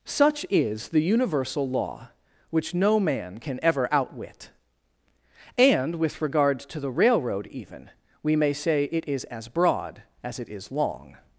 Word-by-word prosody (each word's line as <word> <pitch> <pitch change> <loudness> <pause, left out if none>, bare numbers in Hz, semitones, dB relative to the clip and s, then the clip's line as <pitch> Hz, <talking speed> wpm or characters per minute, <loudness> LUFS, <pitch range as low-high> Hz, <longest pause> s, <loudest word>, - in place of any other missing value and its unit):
Such 295 +1 +3
is 110 - 0
the 155 -2 +3
universal 145 - 0
law, 130 - -4 0.4
which 160 0 -1
no 205 +5 +4
man 100 - -2
can 130 +1 -7
ever 140 -7 +2
outwit, 140 -3 -3 1.1
and 170 - +5
with 160 -1 -2
regard 140 -2 +2
to 150 +2 -10
the 140 -2 -4
railroad 125 - +2
even - - -13 0.3
we 155 0 +2
may 150 -1 +3
say 145 -1 0
it 165 -1 -2
is 135 -3 -3
as 115 -1 -10
broad 170 +9 0 0.2
as - - -7
it - - -8
is - - -11
long. - - -4
150 Hz, 155 wpm, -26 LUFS, 130-170 Hz, 1.1 s, and